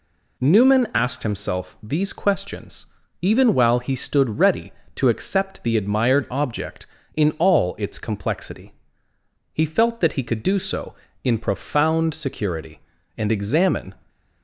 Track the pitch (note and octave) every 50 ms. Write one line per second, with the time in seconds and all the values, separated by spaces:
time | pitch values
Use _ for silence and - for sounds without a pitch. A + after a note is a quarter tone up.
0 | _ _ _ _ _ _ _ _ B2+ C#3 F3 A3 B3+ C4 C4+ B3+ B3 - - A2+
1 | A#2+ B2 - - - G#2+ G#2 - - G#2 F#2 F#2 F2+ - - _ - G#2+ C#3 F3
2 | G3 F#3+ - - - G3+ G3 - - - - F2 - F#2+ - - - _ _ _
3 | _ _ _ _ - F#3+ A3 B3 C4 A#3+ D#3+ C3 A#2+ A#2 A#2+ B2 - - C3+ -
4 | - - - C#3+ C3+ - G#2 B2 F3+ G3+ - F#2+ E2+ F#2+ - - - - - -
5 | C3+ B2 A2 - - - - F#3+ G3 - - - - A#2+ A2+ A2 G2 G2+ G2+ G#2+
6 | A#2 B2+ C3 C#3+ B2 - B2 C3+ D3 B2+ A2+ - D#2+ E2 - - - - - _
7 | _ _ _ D#3 D3+ D3+ D#3 - E3 F#3+ F3+ B2+ F#2 F2+ - - G#2 G2 - -
8 | - - G#2+ G2 - A#2 G2+ - - - F#2 - F#2+ G2 - _ _ _ _ _
9 | _ _ _ _ _ _ _ _ _ _ _ - D#3+ D3+ - - A3+ A#3 A#3 -
10 | - D#3 - - A#2+ - A#2 A2 - F3+ G3+ G3 - - - D#2+ D2 - - -
11 | _ _ _ _ _ B2+ A#2 A2+ - - G2 - - - - D3 D3+ D#3+ D#3+ E3
12 | E3 D#3+ D3+ - - - - - A2+ F#2+ E2+ D#2+ D2 D#2 D#2+ - - _ _ _
13 | _ _ _ - A2 G#2 A2 G2 G2+ G2+ B2 E3 F#3 F3+ B2 D#2 C2 F2+ F#2+ -
14 | _ _ _ _ _ _ _ _